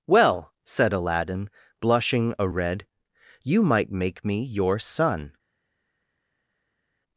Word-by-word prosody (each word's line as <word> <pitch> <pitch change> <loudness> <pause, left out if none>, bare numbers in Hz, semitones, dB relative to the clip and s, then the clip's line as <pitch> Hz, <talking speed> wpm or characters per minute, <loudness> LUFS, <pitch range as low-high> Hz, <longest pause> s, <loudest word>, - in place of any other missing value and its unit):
"Well," - - +5
said 105 - +2
Aladdin, 95 +2 -3 0.3
blushing 115 0 +2
a 100 -2 0
red, 90 +2 -4 0.6
"you 200 - +2
might 110 - +2
make 95 -2 -5
me 105 0 -2
your 100 -6 -1
son." 110 - +1
100 Hz, 100 wpm, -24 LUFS, 90-115 Hz, 0.6 s, Well